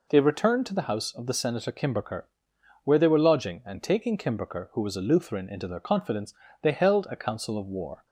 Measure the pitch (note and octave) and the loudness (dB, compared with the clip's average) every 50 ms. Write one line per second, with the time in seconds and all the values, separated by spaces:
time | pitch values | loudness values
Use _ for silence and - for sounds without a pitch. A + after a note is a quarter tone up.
0 | _ _ - D3 C#3 D3 D3 - - A3 A#3+ B3+ B3+ - G3 F#3+ D3+ - G#2+ A2 | _ _ 4 6 6 6 2 4 2 2 2 2 -2 -2 -4 -4 -2 -2 -4 -4
1 | - - - - A#2+ B2+ B2 - - B2 A#2 A2+ - C3 - - - C#3+ A#2 G#2 | -4 -8 -10 -8 -6 -4 -4 -2 -2 -4 -4 -4 -6 -6 -6 -4 -4 -2 -2 -2
2 | - - G2 E2+ - _ _ _ _ _ _ _ _ _ _ _ _ C#3 D3 D3+ | -4 -4 -8 -10 -10 _ _ _ _ _ _ _ _ _ _ _ _ 4 6 6
3 | E3 D#3+ D#3 D3+ D#3 E3 D#3+ C3+ - G2 F2 - - F2+ G2 E2 - - - A3+ | 6 6 6 6 6 6 4 4 0 -6 -8 -10 -12 -14 -12 -10 -2 -2 -2 0
4 | - A#3+ A3 F#3 - C3+ A#2 G2+ F#2+ - - F2 F#2 - _ A#2 G#2+ G#2 F#2+ F#2+ | 0 -2 -4 -2 -2 -2 -2 -2 -4 -6 -6 -8 -8 -4 _ -2 -2 -2 -4 -4
5 | F#2 G#2+ D#3 - - - A2 G2 F#2 G2 G2+ F#2+ G2 F2+ F2+ E2+ _ - G#3 G3+ | 2 4 4 2 2 -2 -6 -6 -6 -8 -8 -8 -6 -6 -8 -8 _ -2 -2 -2
6 | G3+ - A2 G#2 G#2 - _ _ - - - _ - D#3 D3 - F3 F#3+ G3+ G#3 | 0 -4 -6 -6 -6 -10 _ _ -20 -20 -20 _ -2 -2 0 2 2 2 2 2
7 | - - B2+ _ - - A2+ A2 - - A2 G#2+ G2 F#2+ F#2+ F#2+ E2+ C#2 - - | 0 -4 -12 _ -6 -6 -6 -6 -6 -6 -6 -6 -6 -6 -6 -8 -6 -8 -10 -16
8 | _ _ | _ _